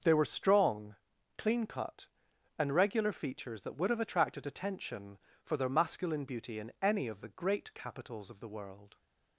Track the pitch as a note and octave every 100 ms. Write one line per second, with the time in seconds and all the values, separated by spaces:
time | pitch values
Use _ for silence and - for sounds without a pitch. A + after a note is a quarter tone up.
0 | E3+ D#3 D3 - - G3+ D#3 G#2+ G#2 G2+
1 | _ _ _ - - A#3+ A3 C3 A2+ -
2 | - _ _ _ _ - C#3+ D3 G3+ A3+
3 | G#3 - C3+ - - A2 - C3 F#3+ A3+
4 | A3 F3+ C#3 - C#3 - G3+ F#3+ - G#2+
5 | G2+ G2+ _ _ - C#3+ B2+ C#3 E3 -
6 | F3 D3+ C3 A#2+ - G#2+ A2 - G3 G#3+
7 | B2 G#2 A2 - F3+ G3+ - - B2 -
8 | - A2+ G2 G2+ A2+ G#2 G2 G2 G2+ -
9 | _ _ _